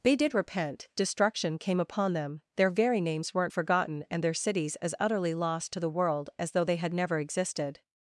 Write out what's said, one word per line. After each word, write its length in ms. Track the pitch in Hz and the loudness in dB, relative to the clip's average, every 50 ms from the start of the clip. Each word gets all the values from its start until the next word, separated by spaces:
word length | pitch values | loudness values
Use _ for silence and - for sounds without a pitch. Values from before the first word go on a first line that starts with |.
| - | 6
They 120 | 247 285 | 4 4
did 180 | 240 294 302 - | 4 2 2 2
repent; 560 | 208 180 - - 202 165 147 131 - - _ _ | 0 -2 0 -4 -4 -4 -4 -6 -10 -16 _ _
destruction 640 | - 196 - - - 202 214 - - - 165 160 160 | -2 -2 -2 2 2 2 2 2 0 -2 -2 -2 -2
came 200 | - 196 180 180 | -2 0 2 2
upon 340 | 170 - - 214 196 190 175 | 0 0 -2 -2 0 0 0
them; 280 | 160 147 143 151 151 _ _ _ | -2 -4 -4 -8 -12 _ _ _
their 140 | - 190 190 | 2 2 4
very 300 | 175 202 226 247 247 208 | 4 4 4 4 4 2
names 340 | 170 165 160 156 160 - - | 2 0 -2 -2 -4 -2 0
weren't 200 | 185 180 170 | 0 -2 0
forgotten, 540 | - 180 160 160 180 180 175 156 151 147 147 _ | -2 -4 2 2 2 2 2 0 -4 -8 -6 _
and 120 | - 170 | -4 0
their 120 | 165 165 160 | 0 0 0
cities 420 | - - 214 196 185 156 151 - | 0 -2 0 0 0 -2 -2 -4
as 180 | - - 170 151 - | -4 -6 -6 -2 -2
utterly 340 | 202 214 226 196 180 170 165 | 0 0 0 0 0 0 0
lost 380 | 165 170 165 165 165 - - | 0 0 -2 -2 -4 -6 -8
to 80 | - 185 | -4 -2
the 100 | 170 160 | -2 -2
world 400 | 156 175 180 170 151 147 143 - _ - | 0 0 0 2 0 -2 -4 -8 _ -6
as 140 | 170 170 | -6 0
though 120 | - 185 170 | 0 0 2
they 120 | 170 175 | 2 0
had 180 | 170 175 165 175 | 0 0 -2 0
never 240 | 180 180 175 170 156 | 0 0 0 0 -2
existed. 640 | 147 147 - 185 185 - - - 147 143 139 - _ _ _ _ | -2 -2 -2 -2 -2 -2 -2 -4 -4 -4 -6 -10 _ _ _ _